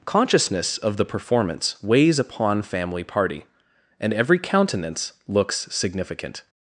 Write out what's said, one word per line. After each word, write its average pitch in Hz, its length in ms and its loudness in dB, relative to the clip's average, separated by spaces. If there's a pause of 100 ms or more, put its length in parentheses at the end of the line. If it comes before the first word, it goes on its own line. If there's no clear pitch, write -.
Consciousness 156 720 0
of 107 200 -2
the 101 80 2
performance 101 760 -2
weighs 143 340 4
upon 104 460 0
family 90 400 -4
party, 87 420 -2 (540)
and 110 140 -2
every 170 260 4
countenance 110 760 -2 (140)
looks 98 460 0
significant. 87 680 -6 (220)